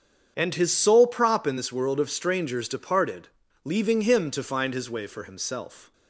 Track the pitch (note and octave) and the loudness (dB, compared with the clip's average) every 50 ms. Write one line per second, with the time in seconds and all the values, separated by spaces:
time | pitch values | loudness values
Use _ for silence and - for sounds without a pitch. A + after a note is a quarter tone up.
0 | _ _ _ _ _ _ _ C#3 E3 F3+ D3 D3+ F3 E3 - - - G#3 G#3+ A#3 | _ _ _ _ _ _ _ -4 -4 -2 0 0 0 0 0 2 4 6 8 8
1 | B3 A#3+ A#3+ - A#3+ A3+ A3+ G#3 - D3+ C3 C3 A#2+ - B2 B2+ B2+ C3+ C#3 C#3+ | 8 6 4 2 2 2 2 2 0 -2 -4 -4 -6 -6 -4 -4 -2 -2 0 -2
2 | D3 - - - - F3 F#3 F#3 E3+ C3 B2 B2 A2+ - - B2 - - F3+ F#3+ | -2 -2 -4 -4 -2 -2 -2 -2 -2 -4 -4 -6 -4 -6 -8 -8 -4 0 0 0
3 | E3+ B2 F#2 F2 E2 - _ _ _ _ _ _ _ C#3 F3 A3 G#3+ G#3 A3+ A3 | 0 0 -4 -10 -14 -20 _ _ _ _ _ _ _ -4 -2 0 2 2 0 2
4 | G#3 A3 B3 A3 E3+ D3 - C#3+ B2 - C3+ C3 C3 C3 C3 C3 A#2+ A#2+ A#2 A2+ | 4 4 2 2 2 -2 -6 -6 -6 -4 -2 -2 -2 -2 -4 -6 -6 -6 -8 -8
5 | G#2 G2+ - A2 G2+ - F#2+ F2+ - - B2+ A#2+ F#2+ - - - - - _ _ | -8 -8 -10 -12 -14 -12 -12 -10 -8 -8 -6 -8 -8 -12 -16 -20 -20 -20 _ _
6 | _ | _